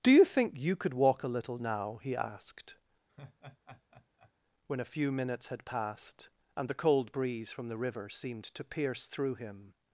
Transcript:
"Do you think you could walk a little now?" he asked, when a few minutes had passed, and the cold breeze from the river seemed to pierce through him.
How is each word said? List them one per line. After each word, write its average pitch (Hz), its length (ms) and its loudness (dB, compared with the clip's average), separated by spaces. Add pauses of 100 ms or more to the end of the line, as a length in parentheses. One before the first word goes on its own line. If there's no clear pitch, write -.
"Do 247 60 8
you 294 160 12
think - 300 0
you 151 200 -2
could 151 200 -4
walk 131 260 6
a 139 60 -4
little 120 320 -4
now?" 110 420 -4
he 127 140 -4
asked, - 600 -8 (1900)
when 131 120 -2
a 120 100 -4
few 143 220 0
minutes 127 360 -2
had 120 180 -8
passed, 107 640 -6 (260)
and 127 140 -4
the 139 100 -4
cold 139 320 4
breeze 123 400 -4
from 123 180 -8
the 113 120 -6
river 117 300 -4
seemed 117 340 -8
to - 200 -12
pierce 139 440 -4
through 135 300 -2
him. 101 360 -12 (220)